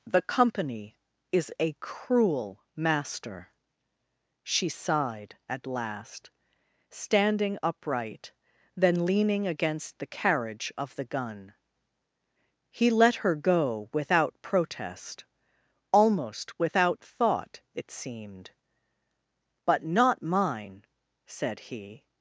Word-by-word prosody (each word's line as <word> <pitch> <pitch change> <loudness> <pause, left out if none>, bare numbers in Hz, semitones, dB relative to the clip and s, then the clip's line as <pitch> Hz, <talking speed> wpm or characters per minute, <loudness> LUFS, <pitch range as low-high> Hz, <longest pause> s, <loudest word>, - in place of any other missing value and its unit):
"The 185 -1 +3
Company 135 - 0 0.3
is 180 -5 0
a 160 -1 0
cruel 150 - -1
master," 145 - -3 0.9
she - - +1
sighed 120 -9 -3
at 130 +1 -7
last, 115 -5 -7 0.6
standing 210 -1 +1
upright, 140 -9 -4 0.4
then 175 -2 +3
leaning 205 +1 +2
against 155 -2 -3
the 140 - -7
carriage 120 - -1
of 140 -2 -7
the 140 - -6
gun. 110 -7 -7 1.1
He 235 +1 +3
let 230 0 +5
her 175 -4 +4
go 145 - +1
without 155 +2 +2
protest, 180 -4 -3 0.7
almost 200 - +3
without 175 +1 +3
thought, - - -1
it - - -9
seemed. 105 -7 -11 1.1
"But - - +3
not 240 +10 +4
mine," 140 - -2 0.4
said - - -7
he. 105 +1 -12
155 Hz, 95 wpm, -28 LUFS, 115-190 Hz, 1.1 s, let